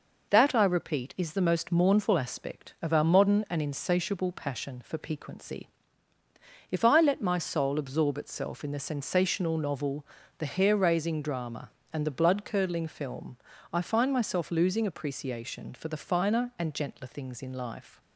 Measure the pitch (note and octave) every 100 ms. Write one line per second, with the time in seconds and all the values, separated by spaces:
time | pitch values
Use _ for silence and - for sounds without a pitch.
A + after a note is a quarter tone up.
0 | _ _ _ G#3 C#4+ A#3+ G3 F3 - C#3+
1 | B2 - E3 G3 F3 E3+ - E3+ F#3 G#3
2 | G3+ E3+ B2 - - - - _ D#3 D#3
3 | D#3+ F#3 G3+ G3+ G#3+ D#3+ D3 C#3 - F3+
4 | - F#3 F#3 - C#3+ A#2+ - B2+ - D#3
5 | - D3+ - - - - - _ _ _
6 | _ _ _ _ - - _ F#3 A#3 D4
7 | D#4 C4+ G3 F3+ - D#3 C#3 D3 C3+ C#3
8 | D3 C3 - - C3+ C3 C#3+ C#3+ - D3
9 | - F3+ F#3 - E3+ E3 D3 C3+ C#3+ C#3+
10 | - - - _ C#3+ - G3 G#3+ F3+ E3+
11 | D3+ D#3 D3 B2+ A#2+ A#2 - _ _ D#3
12 | D3+ C3 E3 G#3 - G3+ F#3 E3+ D#3+ -
13 | F3+ - C3 B2 - - - F3 E3+ A3
14 | C4 C4+ A3 F3+ D#3+ E3 F#3 G3+ A3 -
15 | D3 - C3 A#2+ A#2+ - B2 B2 D#3+ D3+
16 | - F3 G3 A3+ B3 - D#3+ - C#3+ -
17 | C3 - C3 A#2+ C3 C3 B2 A#2 - -
18 | _